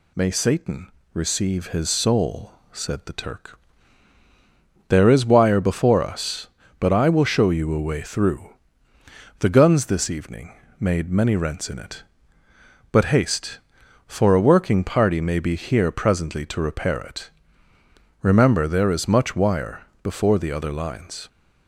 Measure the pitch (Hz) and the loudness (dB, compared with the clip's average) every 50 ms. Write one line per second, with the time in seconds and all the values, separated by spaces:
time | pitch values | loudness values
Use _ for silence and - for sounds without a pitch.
0 | _ _ _ - 92 95 90 - - 117 143 170 _ - 71 69 92 - _ _ | _ _ _ -2 -2 -2 -2 -2 0 0 -2 -2 _ -8 -10 -10 -12 -20 _ _
1 | _ _ _ 85 80 - - - 104 95 95 90 85 - - 85 80 - - - | _ _ _ -6 -4 -4 -4 -2 -2 -2 -2 -4 -6 -6 -6 -6 -4 -4 -4 -2
2 | - 110 120 113 87 62 - - - - _ _ _ _ - - - - 73 71 | 0 0 0 0 0 -2 -6 -10 -16 -18 _ _ _ _ -14 -12 -8 -8 -8 -8
3 | _ - - - - - 60 - _ - - _ _ _ _ _ _ _ _ _ | _ -14 -14 -12 -12 -12 -12 -14 _ -20 -20 _ _ _ _ _ _ _ _ _
4 | _ _ _ _ _ _ _ _ _ _ _ _ _ _ _ _ _ _ 98 92 | _ _ _ _ _ _ _ _ _ _ _ _ _ _ _ _ _ _ 4 6
5 | 95 113 135 139 123 117 117 117 113 110 104 101 92 95 - - - 123 113 90 | 6 6 6 4 4 4 6 6 6 6 2 2 0 0 -2 2 2 2 2 2
6 | - - - - - - - - - _ _ _ _ _ _ _ - 90 95 104 | 0 -4 -8 -10 -10 -10 -10 -12 -14 _ _ _ _ _ _ _ 0 0 2 2
7 | 131 160 165 156 147 - - - 113 92 85 80 78 78 78 78 76 78 78 76 | 2 2 2 2 0 0 2 2 2 2 2 0 -2 -2 -2 -4 -4 -4 -6 -8
8 | - - - 110 104 95 76 - 90 - - _ _ _ _ _ _ _ _ _ | -10 -8 -2 0 0 0 0 -2 -10 -20 -20 _ _ _ _ _ _ _ _ _
9 | _ - - - - - _ _ - 95 90 127 147 170 170 151 120 - 101 87 | _ -20 -20 -20 -20 -20 _ _ -2 4 6 6 6 6 4 2 0 -2 -4 -4
10 | - - 87 76 - - 58 55 60 - - _ _ _ _ _ 107 92 87 85 | -2 -6 -6 -10 -10 -12 -16 -16 -16 -18 -20 _ _ _ _ _ -2 0 0 0
11 | 82 87 90 98 113 120 107 92 85 78 76 - - - 76 64 - - - - | -2 0 0 2 2 2 2 0 -2 -4 -6 -8 -10 -12 -12 -12 -14 -16 -18 -20
12 | - _ _ _ _ _ _ _ _ _ _ _ - _ _ _ _ _ - 110 | -20 _ _ _ _ _ _ _ _ _ _ _ -20 _ _ _ _ _ 2 2
13 | 104 - 139 131 85 - - - - - - - _ _ _ _ _ _ _ _ | 2 4 2 0 0 0 -6 -8 -8 -14 -16 -18 _ _ _ _ _ _ _ _
14 | _ _ - - 117 101 95 92 98 135 170 185 180 - 113 92 90 - - 131 | _ _ -4 0 4 4 4 6 6 6 4 4 4 0 0 0 0 0 0 0
15 | 113 101 85 80 80 85 87 87 82 90 85 82 - - 131 120 92 80 - - | 2 2 0 -2 -2 -2 -2 -2 -2 -2 -4 -4 -4 -2 0 0 0 0 -4 -2
16 | - 110 98 85 85 76 - 78 76 - - 90 80 76 - - - 92 76 57 | 0 0 0 0 -4 -8 -8 -10 -10 -8 -6 -4 -4 -4 -6 -4 -4 -4 -4 -4
17 | - - - - - - _ _ _ _ _ _ _ _ _ _ _ _ _ _ | -8 -12 -14 -16 -16 -16 _ _ _ _ _ _ _ _ _ _ _ _ _ _
18 | _ _ _ _ - 98 95 107 123 135 117 82 78 78 85 92 101 101 87 80 | _ _ _ _ 0 4 6 6 6 4 4 2 0 0 0 0 0 0 0 -2
19 | - - 101 123 131 - - 90 98 104 95 76 64 53 - - - _ _ _ | 0 0 0 0 0 -2 -2 0 0 0 0 -2 -6 -10 -12 -16 -20 _ _ _
20 | _ 98 - - - 101 107 95 87 78 71 78 78 76 71 76 82 82 62 - | _ -10 -6 -2 0 2 2 2 0 -4 -6 -6 -6 -6 -6 -6 -8 -8 -10 -12
21 | 87 - - - - - _ _ _ _ _ _ _ | -16 -18 -18 -18 -18 -20 _ _ _ _ _ _ _